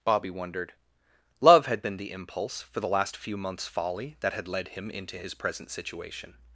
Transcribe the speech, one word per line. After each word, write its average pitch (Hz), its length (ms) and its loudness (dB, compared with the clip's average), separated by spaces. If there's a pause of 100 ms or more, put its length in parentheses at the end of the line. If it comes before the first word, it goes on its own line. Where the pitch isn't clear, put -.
Bobby 101 280 2
wondered. 90 420 -8 (680)
Love 156 260 10
had 113 140 -2
been 101 160 -4
the 98 140 -10
impulse 95 520 -8
for - 160 -8
the 101 80 -2
last 98 300 0
few 104 200 -8
months' 95 300 -6
folly 98 520 -4
that 98 140 0
had 104 140 -6
led 92 220 -4
him 98 200 -10
into 92 280 -10
his 90 180 -10
present - 340 -6
situation. - 680 -10 (180)